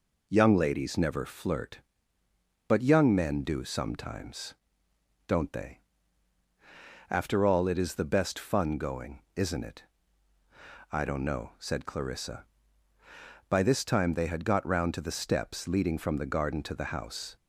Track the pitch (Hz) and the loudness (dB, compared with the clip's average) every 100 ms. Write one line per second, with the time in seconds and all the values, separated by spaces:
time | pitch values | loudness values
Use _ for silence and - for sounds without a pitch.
0 | _ _ _ 101 110 95 78 71 65 - | _ _ _ 6 8 8 4 0 -2 0
1 | 78 71 65 - 95 73 - - _ _ | 0 0 -8 -6 -2 -2 -4 -18 _ _
2 | _ _ _ _ _ _ _ 107 127 156 | _ _ _ _ _ _ _ 2 6 6
3 | 143 98 80 71 69 69 64 - 58 73 | 8 6 2 -2 -2 -4 -4 -6 -4 -6
4 | - - - - - - _ _ _ _ | -10 -12 -12 -14 -16 -18 _ _ _ _
5 | _ _ - 87 76 58 - - _ _ | _ _ -2 0 0 -6 -12 -18 _ _
6 | _ _ _ _ _ _ - - - - | _ _ _ _ _ _ -20 -20 -20 -20
7 | - 92 - 101 101 90 92 87 87 - | -4 -4 0 2 4 4 2 0 -2 -2
8 | 78 101 92 - - 104 80 73 71 65 | 0 0 0 -8 -2 0 0 -2 -4 -6
9 | 62 67 _ - 95 78 53 - _ _ | -10 -16 _ -4 -2 -4 -8 -14 _ _
10 | _ _ _ _ _ - - - - 78 | _ _ _ _ _ -20 -20 -20 -8 -4
11 | 71 69 67 65 57 _ - 69 - 80 | -2 -2 -4 -4 -8 _ -6 -6 -6 -8
12 | 65 62 - 60 - _ _ _ _ _ | -6 -8 -10 -12 -18 _ _ _ _ _
13 | - - - - _ 95 95 135 - 113 | -20 -20 -20 -20 _ 2 4 2 2 2
14 | 87 82 82 85 85 98 - 90 85 85 | 2 0 -2 -2 0 0 2 0 0 -2
15 | 78 - - 78 - - - 95 87 80 | -6 -8 -2 -2 -2 -10 -2 0 0 0
16 | 87 73 73 80 76 73 - 73 73 78 | -2 -4 -2 -2 -2 -4 -6 -8 -6 -6
17 | 55 - - - | -8 -12 -14 -16